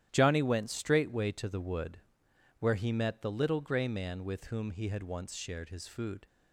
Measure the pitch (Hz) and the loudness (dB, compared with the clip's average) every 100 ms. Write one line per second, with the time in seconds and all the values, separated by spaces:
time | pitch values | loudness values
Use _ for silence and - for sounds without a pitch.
0 | _ - 135 151 131 113 107 - - 151 | _ 6 8 6 4 2 0 -8 4 4
1 | 147 120 104 104 107 95 90 87 80 - | 4 0 -2 -2 -4 -4 -2 -2 -4 -10
2 | _ _ _ _ _ _ 113 104 117 113 | _ _ _ _ _ _ 0 2 2 2
3 | 113 - 107 107 151 156 143 131 127 104 | 0 0 -6 0 0 0 0 0 0 -2
4 | 92 90 95 95 - 113 107 95 107 101 | -4 -4 -4 -6 -4 -4 -4 -4 -4 -4
5 | 90 90 95 - - 85 82 90 - - | -4 -6 -6 -10 -8 -8 -8 -10 -10 -6
6 | 113 101 - _ _ | -6 -6 -14 _ _